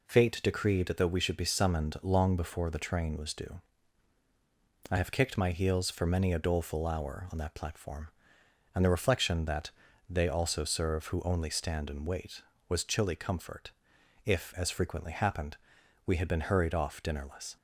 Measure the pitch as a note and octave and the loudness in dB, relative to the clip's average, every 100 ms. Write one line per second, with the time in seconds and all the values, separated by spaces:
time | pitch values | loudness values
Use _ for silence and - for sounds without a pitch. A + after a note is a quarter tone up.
0 | - A#2+ A#2+ - G#2+ - G#2 F#2+ F2 E2+ | 6 6 6 2 0 2 2 2 0 2
1 | F2+ F2+ - F2 F2 - G2 E2 D#2 - | 2 2 -2 -2 -2 2 2 4 0 -2
2 | F#2+ F#2 F#2 F2+ E2+ - E2+ D#2+ - F2+ | 2 4 4 2 0 -2 -2 -4 -2 -2
3 | E2 D2 D2+ - - F2 _ _ _ _ | -2 -4 -6 -8 -10 -12 _ _ _ _
4 | _ _ _ _ _ _ _ _ - F#2 | _ _ _ _ _ _ _ _ -2 0
5 | F#2 - C3 - F2+ E2+ F#2+ F#2 F2+ - | 0 0 0 2 0 2 2 2 0 -2
6 | E2+ F#2 F#2+ E2+ F2 F2 - D#2 E2 D#2+ | 0 2 2 2 2 0 0 -4 -2 -2
7 | C#2 - F2+ E2 D2+ - D2+ - - C#2+ | -4 -8 -8 -6 -6 -6 -8 -8 -12 -10
8 | D2+ _ _ _ _ _ _ F#2 F2+ F2 | -12 _ _ _ _ _ _ 2 4 4
9 | - B2+ - E2+ D#2 D2+ - _ - _ | 4 2 2 0 0 -4 -6 _ -20 _
10 | - F2+ E2+ E2 E2+ - D2+ - D#2+ D#2 | -4 0 2 2 0 -2 -2 -2 0 -2
11 | - F2+ F2 F2 D#2 - - D#2 C#2+ C#2+ | -2 -2 0 0 0 -4 -4 -4 -4 -6
12 | D2+ F#2 - - _ _ _ F2 - - | -4 -4 -6 -16 _ _ _ -4 0 0
13 | G2+ D#2 - F2+ - - - _ _ _ | 0 0 -2 -4 -6 -14 -14 _ _ _
14 | _ _ - F2+ - - F2 - F2 D#2+ | _ _ 0 0 0 -4 -4 0 -2 -2
15 | E2 E2+ G2+ - D2 - _ - _ _ | -8 0 0 0 -8 -10 _ -20 _ _
16 | - E2+ E2+ E2 - F#2+ E2 E2 D2 - | 0 0 2 0 2 2 4 0 -2 -4
17 | E2 D2+ C#2 - - - | -4 -4 -8 -12 -14 -14